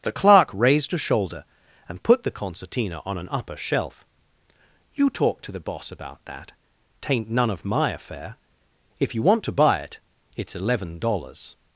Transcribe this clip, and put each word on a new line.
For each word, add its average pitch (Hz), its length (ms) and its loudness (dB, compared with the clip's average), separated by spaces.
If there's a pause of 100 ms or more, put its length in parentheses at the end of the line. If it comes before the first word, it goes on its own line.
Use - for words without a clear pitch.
The 110 80 -2
clerk 196 420 8
raised 131 400 2
a 175 40 -2
shoulder 95 480 -2 (420)
and - 140 -10
put - 220 4
the 123 80 0
concertina 95 720 -6
on 95 120 -4
an 90 120 -8
upper 135 260 -6
shelf. - 500 -4 (920)
"You 285 140 2
talk 135 340 0
to - 80 -12
the 92 80 -8
boss 82 320 -8
about 71 340 -14
that; 71 280 -12 (480)
t'ain't 113 280 0
none 117 200 2
of 98 160 -6
my 120 260 0
affair. 78 460 -10 (640)
If - 140 -2
you 113 80 -2
want 196 220 2
to - 80 -4
buy 110 280 2
it, 71 200 -14 (360)
it's - 200 -8
eleven 95 440 -2
dollars." 82 560 -6 (200)